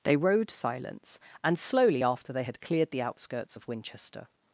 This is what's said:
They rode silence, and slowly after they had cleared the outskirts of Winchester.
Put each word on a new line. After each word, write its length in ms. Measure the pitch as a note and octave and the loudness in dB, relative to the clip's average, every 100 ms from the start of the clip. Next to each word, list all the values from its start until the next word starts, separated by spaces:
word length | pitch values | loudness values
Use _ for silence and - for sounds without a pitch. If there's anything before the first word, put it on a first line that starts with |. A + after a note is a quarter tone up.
They 140 | - C#3+ | 4 4
rode 320 | F3+ G#3 A3+ | 4 2 2
silence, 680 | - B2 B2+ - - - - - - | 0 -2 -4 -8 -10 -10 -12 -12 -4
and 160 | D#3 E3+ | 0 0
slowly 440 | - C4 B3 C3 | 2 4 4 4
after 300 | B2 B2 - | 2 0 -4
they 140 | C3 | -6
had 180 | B2+ - | -6 -8
cleared 300 | - E3 D#3 | -2 0 2
the 100 | C3 | 0
outskirts 560 | A#2+ - - B2 G#2+ | -4 -4 -6 -6 -8
of 140 | A2+ - | -12 -8
Winchester. 580 | A2+ G#2+ - - - - _ _ | -8 -8 -10 -10 -12 -16 _ _